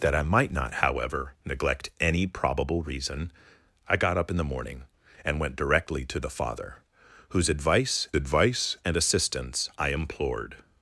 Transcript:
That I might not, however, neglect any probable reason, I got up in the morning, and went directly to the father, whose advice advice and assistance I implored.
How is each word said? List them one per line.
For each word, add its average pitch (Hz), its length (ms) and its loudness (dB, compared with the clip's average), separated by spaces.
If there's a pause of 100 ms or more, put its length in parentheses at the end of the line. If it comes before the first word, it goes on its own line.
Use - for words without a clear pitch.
That 73 140 2
I 73 80 2
might 95 280 4
not, 65 240 -2
however, 65 680 -2
neglect 67 540 -2
any 85 260 2
probable 73 580 0
reason, 69 500 -6 (560)
I 101 80 4
got 90 200 2
up 85 140 0
in 90 60 0
the 82 80 0
morning, 64 400 -6 (400)
and 76 160 0
went 69 160 -2
directly 73 480 0
to - 160 -4
the - 80 -4
father, - 480 -6 (520)
whose 87 200 4
advice 82 640 2
advice 76 680 2
and 85 120 0
assistance - 840 0
I 73 120 0
implored. 67 680 -4 (260)